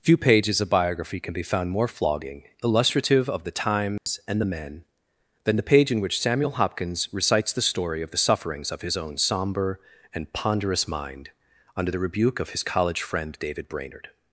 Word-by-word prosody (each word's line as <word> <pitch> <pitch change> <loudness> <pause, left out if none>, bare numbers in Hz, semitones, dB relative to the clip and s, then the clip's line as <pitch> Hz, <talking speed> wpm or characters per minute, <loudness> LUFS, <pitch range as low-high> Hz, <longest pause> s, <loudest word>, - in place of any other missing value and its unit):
Few 165 +1 +7
pages 105 - +5
of 105 -3 -2
biography 85 -2 0
can - - -8
be - - -5
found 90 -1 -2
more 110 +6 +1
flogging 75 - -4 0.2
illustrative 130 +3 +4
of - - -4
the - - -7
times 105 -1 -2
and 105 +1 -1
the 110 - +1
men 80 -2 -8 0.6
than 110 0 +2
the - - -3
page 140 -1 +8
in 115 - +1
which 95 -2 -1
Samuel 140 +4 +1
Hopkins 90 -8 -1
recites 105 +3 +3
the 125 +1 +2
story 85 -3 -3
of 80 - -8
the - - +4
sufferings 75 -3 0
of - - -9
his - - -1
own 75 -2 -7
somber 95 +4 0 0.3
and 80 -2 -8
ponderous 100 -4 0
mind 70 -3 -8 0.4
under 90 -1 -2
the 90 - -3
rebuke 105 +8 0
of - - -5
his - - -2
college 85 -2 0
friend 80 -4 -5
David 75 - -6
Brainerd. 70 -2 -10
95 Hz, 190 wpm, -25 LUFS, 80-110 Hz, 0.6 s, page